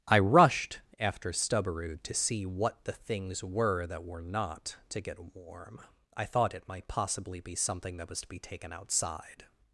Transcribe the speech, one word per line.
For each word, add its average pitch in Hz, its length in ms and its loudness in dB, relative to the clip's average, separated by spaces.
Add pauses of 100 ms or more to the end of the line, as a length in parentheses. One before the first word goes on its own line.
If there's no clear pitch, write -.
I 110 120 8
rushed 127 640 8 (160)
after 101 340 -2
Stubberud 85 720 0
to 107 100 -8
see 104 320 -2
what 95 380 -2
the 107 80 -4
things 98 520 -6
were 95 420 2
that 85 180 -6
were 87 180 -8
not 87 560 -4 (120)
to 107 100 -6
get 87 360 -10
warm; 90 460 -14 (340)
I 110 100 -2
thought 117 280 2
it - 140 -12
might 92 200 -10
possibly 95 520 -4
be 87 160 -10
something 92 420 -2
that 82 120 -10
was 85 120 -6
to - 60 -16
be - 120 -10
taken 87 320 -12
outside. - 760 -4 (280)